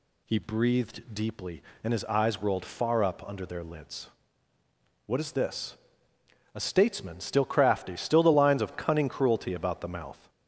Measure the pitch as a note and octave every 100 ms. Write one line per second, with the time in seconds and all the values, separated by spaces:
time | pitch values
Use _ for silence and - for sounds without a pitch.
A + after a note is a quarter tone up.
0 | _ _ _ A2 - A2 A#2+ B2 A2 -
1 | - G#2 A2 - F2+ E2 - - A2+ A2+
2 | - G#2+ A2 G#2 G2+ F#2+ - - A#2 A#2
3 | G2 - - G2+ F2+ F2 E2 E2 - -
4 | - _ _ _ _ _ _ _ _ _
5 | - B2+ D#3 C3+ A2+ - - - _ _
6 | _ _ _ _ _ G#2 - - A#3 -
7 | F2 E2+ - C#3 C3+ - C3 G#2+ - F2
8 | - D#3+ E3 D3 C#3+ C#3 G#2 - - D3+
9 | C#3 - C3 A2 - F2+ F#2 E2+ F2 F2
10 | C#2+ - - _